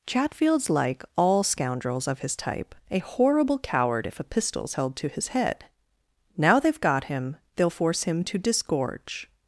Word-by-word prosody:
Chatfield's 305 +1 +1
like 145 -5 0
all 190 +3 +4
scoundrels 125 -4 -1
of 135 -1 -2
his - - -3
type - - -6 0.2
a 190 - 0
horrible 280 +7 +2
coward 120 - 0
if - - -12
a - - -6
pistol's 225 +1 -2
held 135 -2 -3
to 150 - -4
his - - -4
head. 255 -4 -2 0.7
Now 260 - +6
they've 315 0 +1
got 135 -1 +2
him, 135 0 -5 0.2
they'll 175 -1 +3
force 165 0 0
him 170 -1 -1
to 200 - -3
disgorge. 180 - -2
175 Hz, 165 wpm, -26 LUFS, -, 0.7 s, Now